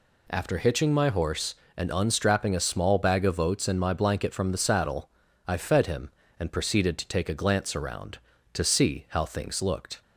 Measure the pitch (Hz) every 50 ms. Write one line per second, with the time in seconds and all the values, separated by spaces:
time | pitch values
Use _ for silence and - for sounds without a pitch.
0 | _ _ _ _ _ - - 92 - - 95 82 - 117 120 - 160 151 147 147
1 | 143 143 104 92 80 78 82 - - - - _ _ _ _ - 90 - - 90
2 | 104 113 - - - 104 104 104 - 107 95 87 - - - 92 87 95 101 92
3 | 92 95 92 98 92 98 87 87 82 85 98 - - - 95 92 90 90 92 80
4 | 104 101 101 98 - 95 - - 95 95 92 90 - - 110 95 82 76 67 76
5 | - _ _ _ _ _ _ _ _ - 90 87 - - 151 147 120 - 80 67
6 | 65 - _ _ _ _ _ _ 85 80 - 87 - - - 104 90 90 80 -
7 | - _ - 92 82 - 82 78 87 98 98 98 - - - 76 71 65 57 50
8 | 50 101 - - _ _ _ _ _ _ _ - 87 - - - 143 98 - 69
9 | - _ - 85 78 - - - - - - - 92 95 78 - - - - -
10 | _ _ _